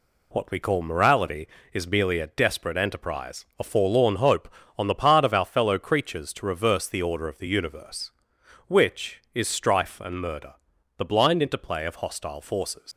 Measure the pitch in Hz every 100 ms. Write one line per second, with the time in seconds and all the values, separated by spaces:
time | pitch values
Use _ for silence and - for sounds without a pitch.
0 | _ _ _ - - 92 - 92 82 82
1 | 110 139 85 73 78 - _ 101 87 101
2 | 95 87 78 - 113 - 87 85 101 -
3 | 87 73 64 - - _ - 110 95 120
4 | 117 95 135 90 - - _ - 101 95
5 | 139 156 135 104 90 127 110 98 - 151
6 | - 85 73 - 101 87 113 95 - -
7 | 85 82 78 - 90 101 80 80 76 -
8 | - _ _ _ _ - _ 185 135 -
9 | - - _ 120 107 - - 98 87 -
10 | 92 90 87 76 - - _ _ _ _
11 | 82 107 135 175 139 139 - 80 80 -
12 | - - 82 73 - 101 87 - -